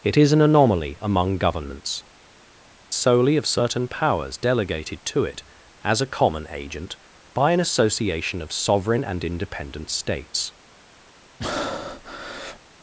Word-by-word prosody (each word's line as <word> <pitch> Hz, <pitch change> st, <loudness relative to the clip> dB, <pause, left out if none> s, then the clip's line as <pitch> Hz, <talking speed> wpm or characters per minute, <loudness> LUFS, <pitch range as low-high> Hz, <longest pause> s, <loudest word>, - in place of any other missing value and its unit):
It -, -, 0 dB
is 150 Hz, 0 st, +8 dB
an 155 Hz, -, +7 dB
anomaly 120 Hz, -, +5 dB
among 95 Hz, -2 st, +1 dB
governments. 80 Hz, -6 st, -3 dB, 0.9 s
Solely 125 Hz, +4 st, +4 dB
of 150 Hz, -, 0 dB
certain 120 Hz, +1 st, +1 dB
powers 155 Hz, +3 st, -1 dB
delegated 110 Hz, -11 st, -2 dB
to -, -, +1 dB
it, -, -, -8 dB, 0.4 s
as 110 Hz, +1 st, +2 dB
a 135 Hz, -, 0 dB
common 80 Hz, -10 st, 0 dB
agent, 70 Hz, -3 st, -9 dB, 0.4 s
by 140 Hz, +6 st, +4 dB
an 175 Hz, -, +4 dB
association 110 Hz, -, +1 dB
of 80 Hz, -, -10 dB
sovereign 110 Hz, +5 st, +1 dB
and 90 Hz, -6 st, -6 dB
independent 85 Hz, -5 st, -8 dB
States. -, -, -2 dB
110 Hz, 115 wpm, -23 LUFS, 85-130 Hz, 0.9 s, is